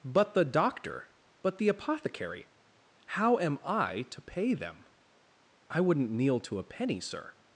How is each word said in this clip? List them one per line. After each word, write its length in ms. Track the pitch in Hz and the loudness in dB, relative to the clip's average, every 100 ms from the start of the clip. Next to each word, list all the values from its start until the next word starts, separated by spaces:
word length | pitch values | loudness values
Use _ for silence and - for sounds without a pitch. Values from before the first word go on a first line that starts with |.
But 300 | 135 147 208 | 2 2 4
the 120 | 190 | 2
doctor! 640 | 151 156 220 - - 64 - _ _ _ | 2 2 2 -2 -10 -12 -14 _ _ _
But 160 | 190 185 | -4 0
the 100 | 208 | 0
apothecary! 800 | 196 - 311 - - 87 87 - _ _ _ _ _ - | 0 -4 -2 -4 -4 -8 -8 -14 _ _ _ _ _ -8
How 300 | 185 226 247 | 0 4 4
am 220 | 165 143 | 2 0
I 400 | 143 214 98 92 | -2 0 0 -2
to 180 | 127 - | -6 -10
pay 320 | - - 233 | -10 -4 -2
them? 340 | 214 85 82 - _ _ _ _ _ _ _ _ | -2 -4 -12 -20 _ _ _ _ _ _ _ _
I 120 | 160 | 0
wouldn't 300 | 180 156 120 | 4 4 2
kneel 280 | 113 135 123 | 2 2 2
to 180 | - 98 | 0 -6
a 40 | |
penny, 360 | 90 - 247 92 | -6 -4 -4 -2
sir! 360 | - 85 - - _ | -6 -10 -12 -20 _